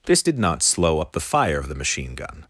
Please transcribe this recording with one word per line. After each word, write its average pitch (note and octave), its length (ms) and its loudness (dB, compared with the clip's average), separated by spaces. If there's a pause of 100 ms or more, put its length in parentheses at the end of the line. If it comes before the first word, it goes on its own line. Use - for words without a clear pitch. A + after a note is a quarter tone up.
This - 160 4
did D#3 180 0
not F2+ 240 2
slow E2 380 2
up D#2+ 140 -4
the E2 120 -4
fire G2+ 340 0
of C2+ 120 -6
the C#2 100 -8
machine B1+ 340 -6
gun. - 360 -14